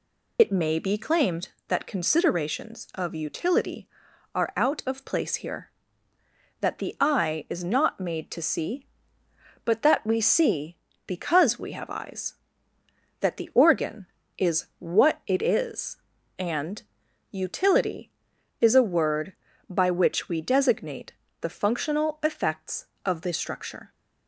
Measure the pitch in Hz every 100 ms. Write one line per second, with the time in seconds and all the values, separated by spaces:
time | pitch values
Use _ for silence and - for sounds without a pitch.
0 | _ _ _ - 220 190 156 160 190 208
1 | - 339 220 165 - _ _ 185 - 190
2 | 170 320 339 180 151 - - - - -
3 | 175 160 151 - 349 320 - - - _
4 | _ _ _ 185 175 - 233 - - 262
5 | - 175 160 - - - - _ _ _
6 | _ _ _ _ _ _ 202 - 196 -
7 | 294 269 160 160 - 175 175 247 311 -
8 | 180 160 156 - - - 160 277 _ _
9 | _ _ _ _ - _ - 226 294 311
10 | 214 226 208 - 311 160 156 - _ _
11 | - - - 349 277 - - - - -
12 | - - - _ _ _ _ _ _ _
13 | _ _ 180 - - 233 320 247 117 -
14 | 185 _ _ - 180 160 - _ 170 180
15 | 294 - - 185 175 208 - - - -
16 | _ _ _ - 175 156 156 208 - _
17 | _ _ _ 190 185 - 392 302 - 78
18 | - _ _ _ _ _ 226 254 220 175
19 | 156 151 165 _ _ _ _ 180 185 175
20 | 170 - - 165 165 269 269 - 156 139
21 | - _ _ _ 165 - 208 233 - 302
22 | 311 302 311 - 165 160 - - - _
23 | - 165 175 170 - 131 - - 208 _
24 | _ _